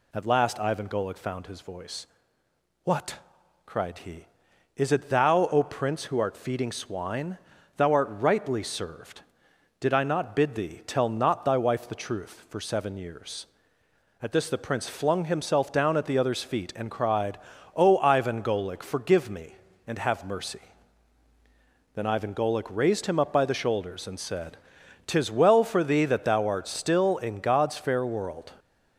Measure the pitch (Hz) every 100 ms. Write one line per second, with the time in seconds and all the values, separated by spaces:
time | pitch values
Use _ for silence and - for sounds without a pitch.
0 | _ 107 104 123 120 - 107 104 101 104
1 | 95 92 104 92 90 92 - 90 90 -
2 | - _ _ _ _ _ _ _ - 156
3 | - - _ _ _ _ - 113 90 87
4 | 90 80 - _ _ _ _ - 135 143
5 | - 131 139 175 175 147 143 - 135 156
6 | - 127 104 - - 127 120 - - 92
7 | 90 117 160 185 _ - _ - 147 147
8 | 120 104 143 208 139 120 95 - 87 80
9 | - - _ _ _ _ _ _ 131 135
10 | 135 165 - - 147 110 87 - - 139
11 | 117 110 135 175 139 131 120 120 - -
12 | - 110 - - - 107 - 110 101 98
13 | 87 80 - - - _ _ _ _ _
14 | _ _ 117 160 - 131 - 131 - -
15 | 143 180 165 165 - 147 135 143 147 156
16 | 143 131 131 120 - 120 90 110 113 -
17 | 117 107 101 101 - - - - 190 190
18 | 143 135 120 113 113 104 95 90 - 143
19 | 113 185 110 92 80 - _ _ - 110
20 | 123 110 95 95 - - - _ _ _
21 | _ _ _ _ _ _ _ _ _ -
22 | 107 110 104 101 113 113 - 95 147 208
23 | - 165 143 143 135 127 123 107 90 92
24 | - 92 - 92 80 - - - - -
25 | - 165 110 110 175 226 226 185 147 147
26 | 151 120 120 110 104 98 - - - 170
27 | 190 175 117 101 120 135 151 - - 127
28 | 127 113 92 80 - - _ _ _